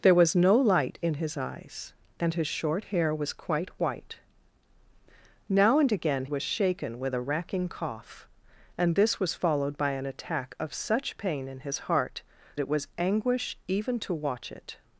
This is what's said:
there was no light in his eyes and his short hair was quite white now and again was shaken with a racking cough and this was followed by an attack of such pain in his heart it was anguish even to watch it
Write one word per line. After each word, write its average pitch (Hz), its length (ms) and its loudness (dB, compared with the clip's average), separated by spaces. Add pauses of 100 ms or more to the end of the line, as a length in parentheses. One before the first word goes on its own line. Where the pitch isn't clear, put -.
there 185 140 8
was 175 200 6
no 185 200 6
light 196 460 2
in 165 140 0
his 156 220 -4
eyes - 560 -8 (260)
and 165 140 2
his 160 140 0
short 165 380 -2
hair 165 280 0
was 151 200 -4
quite 165 360 -4 (100)
white 127 400 -4 (1300)
now 202 320 6
and 285 120 4
again 143 340 0
was 139 160 -2
shaken 165 580 -2
with 127 140 -2
a 123 60 0
racking 165 480 -2
cough - 600 -10 (500)
and 170 180 2
this 208 240 2
was 180 140 -2
followed 143 420 0
by 143 160 -2
an 135 140 -6
attack 135 520 -6
of 160 160 -6
such - 440 -4
pain 143 300 -4
in 131 120 -10
his 139 200 -6
heart 143 420 0 (380)
it 135 80 0
was 147 200 0 (100)
anguish 214 600 0 (100)
even 214 320 -2
to - 140 -4
watch 147 380 -4
it - 260 -16 (220)